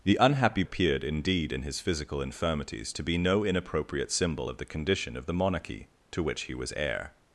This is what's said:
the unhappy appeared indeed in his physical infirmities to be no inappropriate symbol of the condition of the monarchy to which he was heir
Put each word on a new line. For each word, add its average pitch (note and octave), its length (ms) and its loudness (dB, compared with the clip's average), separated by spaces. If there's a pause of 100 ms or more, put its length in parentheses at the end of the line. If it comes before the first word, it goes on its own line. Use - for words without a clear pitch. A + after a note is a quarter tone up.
the G2 160 6
unhappy B2+ 440 4
appeared D2 420 2
indeed D2+ 480 0
in C2 100 -4
his C#2+ 180 -6
physical D2+ 420 -2
infirmities C2+ 720 -4
to - 80 -6
be E2+ 160 0
no F#2 260 4
inappropriate D#2+ 680 0
symbol D2 400 0
of B1+ 100 -8
the C#2+ 80 -8
condition D#2 500 -2
of B1+ 100 -8
the E2+ 80 -2
monarchy F2+ 540 -2 (240)
to F2+ 100 -2
which C#2+ 200 -2
he - 120 -8
was B1+ 200 -6
heir A#1+ 420 -4 (180)